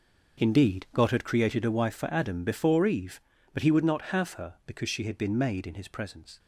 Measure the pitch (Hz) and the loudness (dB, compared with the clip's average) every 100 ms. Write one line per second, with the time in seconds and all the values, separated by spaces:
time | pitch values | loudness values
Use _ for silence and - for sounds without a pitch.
0 | _ _ _ - 113 113 123 92 - - | _ _ _ 0 4 6 4 2 -4 0
1 | 117 120 - 120 110 120 117 110 117 - | 2 2 0 0 2 0 -2 0 -2 -4
2 | - 160 113 87 98 - 160 160 202 131 | -4 -2 -2 -2 -4 0 2 4 2 0
3 | 90 - _ _ _ 131 151 156 160 156 | -6 -14 _ _ _ 0 4 4 4 0
4 | - 190 175 - 87 - - - 113 - | -2 -4 -4 -8 -12 -14 -16 -8 -6 -4
5 | 110 104 101 113 135 95 90 90 92 - | -6 -4 -2 0 0 -2 -6 -12 -12 -10
6 | 101 - - - | -10 -12 -20 -20